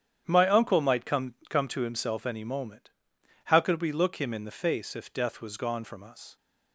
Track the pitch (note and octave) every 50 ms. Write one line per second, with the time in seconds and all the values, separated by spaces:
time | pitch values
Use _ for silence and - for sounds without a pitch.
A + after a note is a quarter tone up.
0 | _ _ _ _ _ - E3+ F3+ F#3 F#3 G3+ A3+ A#3 - G3 E3 C#3+ C#3 B2+ B2
1 | - - D3 C3+ C3 B2+ - _ - - - D3 C#3 C3+ - C#3+ B2 A#2 A#2 -
2 | - B2 A2 A2 - B2+ A2+ A2 A2 A2+ C3 C#3 C3 A2 G2+ - _ - _ _
3 | _ _ _ _ _ _ _ _ _ - D#3+ E3 D#3+ - F3 D#3 E3+ D#3 D3 D3+
4 | F3 F3+ - - D3 B2 A2+ G#2+ G#2+ G#2+ - - - E3+ D3+ A#2 G#2+ - - A#2+
5 | - - _ C3+ B2 A#2 - - A#2 G#2+ G#2 - C3 A#2 A#2 A#2 A2 - A2+ F#2+
6 | G2 A2+ A#2 - - - - _ _ _ _ _ _ _